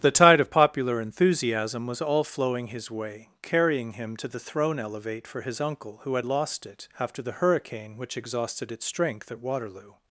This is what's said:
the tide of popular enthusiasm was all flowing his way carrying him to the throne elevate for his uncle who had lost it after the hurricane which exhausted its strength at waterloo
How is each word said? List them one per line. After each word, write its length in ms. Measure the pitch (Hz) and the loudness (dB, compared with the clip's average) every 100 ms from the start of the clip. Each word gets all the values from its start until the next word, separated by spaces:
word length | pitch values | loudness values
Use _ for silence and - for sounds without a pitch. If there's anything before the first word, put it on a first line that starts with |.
the 80 | 147 | 4
tide 300 | - 175 160 | 8 10 10
of 120 | 135 | 6
popular 520 | 160 151 - 123 120 | 6 6 4 -2 -2
enthusiasm 840 | 110 - 180 165 123 110 110 120 120 | -4 2 2 4 0 0 -2 -4 -6
was 160 | 123 | -4
all 220 | 151 151 | 0 0
flowing 440 | 147 - 131 123 117 | 0 -2 0 0 -6
his 220 | 117 107 | -10 -8
way 380 | 110 107 107 113 _ | -8 -8 -10 -20 _
carrying 520 | - 165 165 139 113 | -2 2 2 2 -4
him 220 | 113 113 113 | -8 -8 -8
to 140 | 123 | -8
the 100 | 120 | -8
throne 400 | - 151 151 151 | -6 0 0 0
elevate 480 | 107 107 110 110 - | -6 -6 -6 -8 -8
for 140 | 127 | -8
his 180 | 123 113 | -8 -4
uncle 400 | 147 147 107 107 | -4 -6 -12 -10
who 120 | 135 127 | -4 -2
had 100 | |
lost 440 | 120 139 151 - 104 | 0 -2 -2 -6 -12
it 200 | 101 - - | -18 -20 -6
after 240 | 123 - | -6 -4
the 80 | 120 | -8
hurricane 640 | - 180 170 - 113 107 110 | 0 2 2 -2 -12 -12 -12
which 180 | 123 | -10
exhausted 560 | 131 117 120 117 - 117 | -8 -6 -4 -4 -6 -10
its 140 | 113 | -6
strength 480 | - - 165 107 - | -6 -2 -2 -2 -12
at 80 | 117 | -10
waterloo 560 | 123 135 110 95 101 92 _ | -6 -4 -6 -12 -18 -20 _